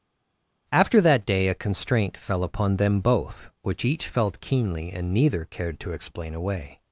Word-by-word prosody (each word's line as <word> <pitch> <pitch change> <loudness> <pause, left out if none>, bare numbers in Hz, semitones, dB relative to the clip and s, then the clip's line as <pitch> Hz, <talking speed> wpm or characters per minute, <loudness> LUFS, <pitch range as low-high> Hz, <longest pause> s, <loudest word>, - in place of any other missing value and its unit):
After 225 - +6
that 145 - +5
day 95 -1 +2
a 95 - +2
constraint 100 0 -1
fell 90 -2 -3
upon 100 +2 -1
them 100 0 +2
both, 120 +2 0
which - - -3
each 150 +5 +1
felt 105 -6 -1
keenly 90 -10 -2
and 90 -1 -4
neither 115 - +2
cared 85 -4 -7
to - - -6
explain 80 -2 -6
away. 85 -3 -6
100 Hz, 165 wpm, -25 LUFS, 90-115 Hz, -, After